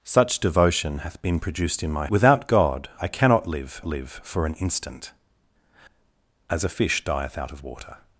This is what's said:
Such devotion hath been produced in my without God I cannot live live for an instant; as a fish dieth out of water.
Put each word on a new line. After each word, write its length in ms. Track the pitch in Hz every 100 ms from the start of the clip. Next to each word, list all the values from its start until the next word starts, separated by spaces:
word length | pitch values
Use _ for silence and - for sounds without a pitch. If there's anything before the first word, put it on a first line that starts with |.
Such 360 | - 123 123 -
devotion 600 | 98 82 87 - 78 73
hath 240 | 80 -
been 200 | 92 85
produced 420 | - 78 87 -
in 80 | 80
my 160 | 76 76
without 380 | 104 123 143 -
God 400 | 110 78 67 - -
I 60 | 87
cannot 400 | - 131 117 90
live 340 | 76 67 -
live 340 | 85 73 65 -
for 240 | - 90 80
an 80 |
instant; 580 | 78 92 - - 62 - _ _ _ _ _ _ _ - _ _ _ _ _ _
as 160 | 85
a 60 | 92
fish 340 | - 90 -
dieth 320 | - 69 69 -
out 140 | 65
of 120 | 67
water. 360 | 67 62 - - _